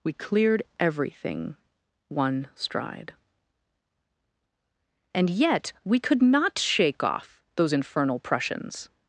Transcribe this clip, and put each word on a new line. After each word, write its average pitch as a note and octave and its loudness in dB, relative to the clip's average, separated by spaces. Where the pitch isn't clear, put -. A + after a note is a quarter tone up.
We D#3 -4
cleared A3 2
everything D3 -2
one C3+ -2
stride. - -8
And F3+ 0
yet A3 0
we A3 2
could B3+ 2
not C#4+ 4
shake - 0
off! - -6
those E3 2
infernal C#3 0
Prussians. - -4